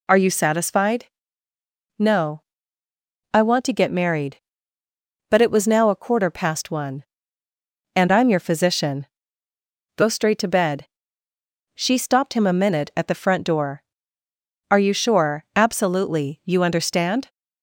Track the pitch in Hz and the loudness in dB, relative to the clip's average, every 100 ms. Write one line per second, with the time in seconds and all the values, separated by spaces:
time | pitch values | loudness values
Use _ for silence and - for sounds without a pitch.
0 | - 196 190 - 156 156 175 202 202 233 | 2 2 2 0 -2 -2 -4 -2 -2 -4
1 | - _ _ _ _ _ _ _ _ - | -8 _ _ _ _ _ _ _ _ -4
2 | 208 202 156 156 _ _ _ _ _ _ | 0 0 -2 -8 _ _ _ _ _ _
3 | _ _ _ 214 220 247 254 214 185 180 | _ _ _ 2 2 2 0 0 0 0
4 | 175 156 139 - _ _ _ _ _ _ | -2 -2 -4 -10 _ _ _ _ _ _
5 | _ _ _ 220 233 214 208 220 226 190 | _ _ _ 2 4 2 2 2 2 0
6 | - 240 185 - 170 156 - 156 143 135 | -2 0 0 -2 -4 -4 -6 -6 -6 -10
7 | - _ _ _ _ _ _ _ _ 185 | -16 _ _ _ _ _ _ _ _ 0
8 | 180 196 254 185 - 160 180 - 151 139 | 4 4 4 2 0 0 0 0 -4 -4
9 | 139 _ _ _ _ _ _ _ _ - | -10 _ _ _ _ _ _ _ _ -2
10 | 214 - 214 214 185 185 165 143 - _ | -2 2 -2 0 0 0 0 -4 -12 _
11 | _ _ _ _ _ _ _ - - 254 | _ _ _ _ _ _ _ -8 -2 -2
12 | - 254 - 240 202 180 202 160 143 - | 2 0 0 0 0 2 0 -2 -4 -6
13 | 165 170 - 185 - 156 143 139 _ _ | -6 -4 -2 -2 0 -2 -2 -8 _ _
14 | _ _ _ _ _ _ _ 202 196 196 | _ _ _ _ _ _ _ 2 2 -2
15 | - 208 151 147 _ 202 226 - 190 180 | 0 2 0 -4 _ 0 0 0 -2 -2
16 | 196 160 143 151 - 180 175 170 - 180 | -2 -2 -4 -8 -2 0 0 -2 -2 -2
17 | 170 226 - _ _ _ | -2 -4 -6 _ _ _